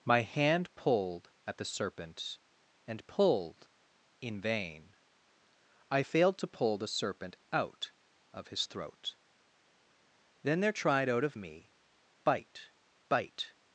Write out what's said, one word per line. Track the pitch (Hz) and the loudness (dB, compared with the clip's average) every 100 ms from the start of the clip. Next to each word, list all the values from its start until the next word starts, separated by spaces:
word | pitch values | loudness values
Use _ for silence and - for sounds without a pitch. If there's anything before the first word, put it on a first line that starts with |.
My | - 120 | 4 2
hand | 113 151 147 170 180 | 2 0 2 2 -2
pulled | - 151 113 92 87 - _ | -4 0 2 0 -6 -12 _
at | - - | -10 -8
the | |
serpent, | 104 - 101 - 82 - - - _ _ _ _ - | -8 -4 -6 -6 -14 -10 -12 -12 _ _ _ _ -12
and | 110 | -12
pulled: | - - 196 117 82 - - _ _ _ _ _ | -6 2 4 4 -2 -12 -20 _ _ _ _ _
in | 123 104 | -8 -4
vain! | 107 113 87 78 85 - _ _ _ _ _ _ _ _ _ | -2 -2 -4 -12 -20 -20 _ _ _ _ _ _ _ _ _
I | 135 | 0
failed | 135 160 180 185 | 2 4 4 4
to | - | -8
pull | - 117 104 | 0 0 0
the | 107 | -4
serpent | - 107 - 92 - _ | -4 -4 -6 -12 -14 _
out | 156 95 - - _ _ _ _ | -2 -2 -8 -14 _ _ _ _
of | 101 - | -16 -10
his | 101 - | -6 -6
throat. | 104 78 _ - - _ _ _ _ _ _ _ _ _ _ _ _ | -6 -10 _ -12 -12 _ _ _ _ _ _ _ _ _ _ _ _
Then | 139 165 | 0 2
there | 208 | 0
tried | 208 165 139 131 | 2 2 4 4
out | 120 | 2
of | 143 | 0
me: | 113 90 78 - _ _ _ _ _ | -4 -12 -14 -20 _ _ _ _ _
"Bite! | - 123 117 - - _ _ _ _ | 0 0 -4 -20 -20 _ _ _ _
Bite! | 131 104 - - _ _ | 0 0 -10 -12 _ _